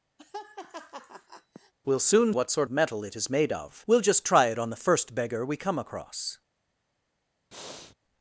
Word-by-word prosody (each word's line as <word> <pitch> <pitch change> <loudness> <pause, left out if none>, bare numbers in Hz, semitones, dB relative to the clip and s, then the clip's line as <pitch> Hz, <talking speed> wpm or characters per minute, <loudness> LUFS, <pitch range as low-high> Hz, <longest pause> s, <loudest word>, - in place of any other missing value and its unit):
"We'll 135 -1 +1
soon 215 - +4
what 125 -11 -1
sort 150 -5 0
metal 130 -6 -1
it 100 - -11
is 110 0 -3
made 145 +3 0
of. - - -9
"We'll 235 +2 +5
just 205 -3 +3
try - - +6
it 115 0 -4
on 115 0 -4
the 115 - -8
first 170 -9 0
beggar 120 -1 -4
we 150 +2 -4
come 195 +6 -4
across." - - -8
135 Hz, 145 wpm, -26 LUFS, 115-180 Hz, -, try